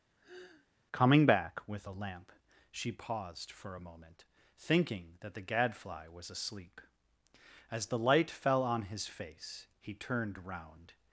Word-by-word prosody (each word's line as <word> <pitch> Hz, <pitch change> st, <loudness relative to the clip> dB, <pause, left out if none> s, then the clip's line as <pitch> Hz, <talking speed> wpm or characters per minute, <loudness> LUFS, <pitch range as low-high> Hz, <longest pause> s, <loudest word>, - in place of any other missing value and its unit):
Coming 140 Hz, +4 st, +8 dB
back 130 Hz, -, +4 dB
with 105 Hz, -1 st, -9 dB
a 100 Hz, -, -10 dB
lamp, 95 Hz, -2 st, -10 dB, 0.4 s
she -, -, -4 dB
paused -, -, -8 dB
for 95 Hz, -2 st, -12 dB
a -, -, -13 dB
moment, 85 Hz, -1 st, -19 dB, 0.3 s
thinking 115 Hz, -, 0 dB
that 105 Hz, -, -12 dB
the 110 Hz, -, -9 dB
Gadfly 100 Hz, -7 st, -2 dB
was 85 Hz, +1 st, -13 dB
asleep. 95 Hz, -1 st, -7 dB, 0.9 s
As 115 Hz, -3 st, -3 dB
the 125 Hz, +1 st, -2 dB
light 140 Hz, +8 st, +5 dB
fell 130 Hz, -1 st, +2 dB
on 120 Hz, -2 st, -1 dB
his 100 Hz, 0 st, -6 dB
face -, -, -11 dB
he 105 Hz, -, -10 dB
turned 105 Hz, -2 st, -4 dB
round. 85 Hz, -3 st, -13 dB
100 Hz, 140 wpm, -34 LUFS, 90-120 Hz, 0.9 s, Coming